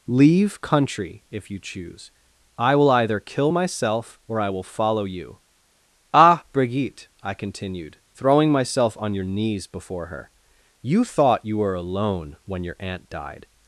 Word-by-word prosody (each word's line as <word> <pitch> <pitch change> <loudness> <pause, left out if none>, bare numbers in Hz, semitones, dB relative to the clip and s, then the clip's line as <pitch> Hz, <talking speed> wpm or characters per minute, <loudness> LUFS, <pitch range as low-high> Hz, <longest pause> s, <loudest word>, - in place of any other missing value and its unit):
"Leave 160 - +5
country 130 -8 -1
if 105 -2 -12
you 100 - -9
choose; 90 -1 -13 0.5
I 125 +4 +3
will 145 0 +6
either 115 -4 +3
kill 140 +9 -1
myself 170 -11 -2
or 110 0 -4
I 100 -2 -1
will 95 -1 -6
follow 110 +2 -2
you. 95 -2 -11 0.7
Ah! 165 +1 +9
Brigitte," 130 -2 -2
I - - -6
continued, 95 -5 -10 0.2
throwing 145 +3 +4
myself 125 -5 +1
on 105 -1 -4
your 95 -1 -5
knees 100 0 -4
before - - -11
her, - - -14 0.5
"you 185 - +2
thought 150 - +2
you 110 0 -4
were 100 -3 -1
alone 90 -3 -5
when 95 -3 -7
your 85 -1 -9
aunt 90 -3 -10
died! - - -12
110 Hz, 155 wpm, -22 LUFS, 95-140 Hz, 0.7 s, Ah